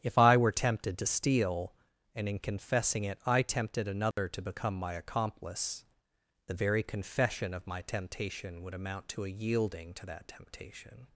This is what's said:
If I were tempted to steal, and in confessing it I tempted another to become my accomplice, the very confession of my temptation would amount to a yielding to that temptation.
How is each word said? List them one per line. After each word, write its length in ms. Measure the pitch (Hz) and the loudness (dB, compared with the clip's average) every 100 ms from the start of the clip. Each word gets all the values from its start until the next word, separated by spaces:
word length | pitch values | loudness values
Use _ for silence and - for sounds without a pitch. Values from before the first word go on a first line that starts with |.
If 140 | 120 - | 4 8
I 180 | 120 | 10
were 160 | 123 117 | 10 6
tempted 460 | - 123 110 104 95 | 4 2 2 -2 -2
to 80 | |
steal, 680 | 98 - 143 131 95 87 - _ _ _ _ | -2 0 4 4 2 0 -4 _ _ _ _
and 120 | 117 104 | -4 -2
in 120 | 101 | -2
confessing 640 | - 101 - 123 - 110 | -4 -6 0 2 2 0
it 160 | 101 98 | -2 -4
I 200 | - 127 | 2 2
tempted 440 | 127 123 110 - 101 | 2 -2 -2 -2 -2
another 400 | 98 110 - 92 | 0 0 0 -4
to 120 | - | -4
become 320 | 92 - 110 | -8 -4 -4
my 200 | 95 90 | -2 -4
accomplice, 920 | 85 - 117 110 - 85 90 - - _ _ _ _ _ _ - | -6 -4 -2 -2 -4 -10 -6 -6 -8 _ _ _ _ _ _ -8
the 80 | |
very 260 | 92 101 110 | 0 2 2
confession 720 | - 104 95 - 127 - 95 | 0 -6 -4 0 0 0 -6
of 140 | 90 95 | -6 -6
my 140 | 90 | -8
temptation 840 | - 107 92 - 101 - 95 85 | -4 -6 -4 -6 -6 -6 -10 -10
would 100 | 90 | -10
amount 340 | 92 95 95 - | -8 -6 -8 -8
to 160 | - | -6
a 40 | 98 | -6
yielding 640 | 95 110 117 107 90 82 | -4 0 2 2 -2 -12
to 140 | 87 90 | -12 -10
that 200 | 80 - | -12 -12
temptation. 800 | - - - - - - 117 131 | -20 -18 -16 -14 -16 -18 -20 -20